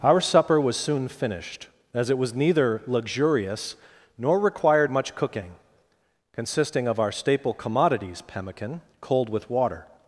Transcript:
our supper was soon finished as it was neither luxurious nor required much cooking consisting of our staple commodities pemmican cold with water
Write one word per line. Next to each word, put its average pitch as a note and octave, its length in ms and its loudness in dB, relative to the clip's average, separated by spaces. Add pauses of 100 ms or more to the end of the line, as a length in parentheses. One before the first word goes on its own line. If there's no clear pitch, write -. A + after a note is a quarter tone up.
our D3+ 160 6
supper D#3+ 400 4
was B2+ 180 0
soon C3+ 320 -2
finished - 580 -8 (260)
as A#2+ 160 -2
it C3+ 80 2
was B2+ 160 -2
neither C3+ 540 2
luxurious A#2+ 880 -2 (420)
nor D3+ 220 0
required D3+ 520 2
much C3 280 -2
cooking F#2+ 380 -6 (800)
consisting B2+ 540 -2
of A2+ 140 0
our G#2 100 2
staple C#3 420 -2
commodities A2+ 680 0
pemmican G#2 600 -10 (200)
cold B2+ 280 0
with G#2+ 220 -4
water A#2+ 380 -2 (180)